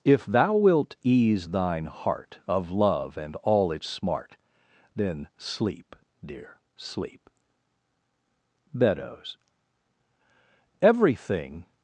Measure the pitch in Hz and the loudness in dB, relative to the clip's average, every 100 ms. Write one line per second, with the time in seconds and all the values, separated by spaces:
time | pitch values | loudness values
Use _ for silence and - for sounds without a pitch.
0 | - 139 - 117 175 214 202 165 135 - | 6 4 4 2 2 4 4 4 0 -2
1 | 127 123 113 104 85 95 90 80 78 - | 2 4 4 2 -2 -4 -2 -4 -6 -6
2 | - 71 - - - 92 87 95 104 76 | -4 -4 -8 -14 -4 -2 -2 2 2 2
3 | 67 80 76 78 107 107 92 76 - - | -4 -10 -12 -6 0 2 2 -4 -8 -8
4 | 92 76 - - _ _ _ _ _ - | -4 -4 -8 -20 _ _ _ _ _ -6
5 | 101 78 73 _ - - 107 - _ - | -4 -6 -12 _ -14 -4 -4 -4 _ -20
6 | _ _ - 71 - - _ _ - - | _ _ -16 -16 -18 -20 _ _ -12 -8
7 | - - _ _ _ _ _ _ _ _ | -8 -12 _ _ _ _ _ _ _ _
8 | _ _ _ _ _ _ _ 127 120 87 | _ _ _ _ _ _ _ 0 0 0
9 | 62 - - - _ _ _ _ _ _ | -8 -14 -18 -20 _ _ _ _ _ _
10 | _ _ _ _ _ _ _ _ 196 240 | _ _ _ _ _ _ _ _ 4 6
11 | 196 117 - 92 69 78 - _ | 2 2 -2 -4 -4 -14 -18 _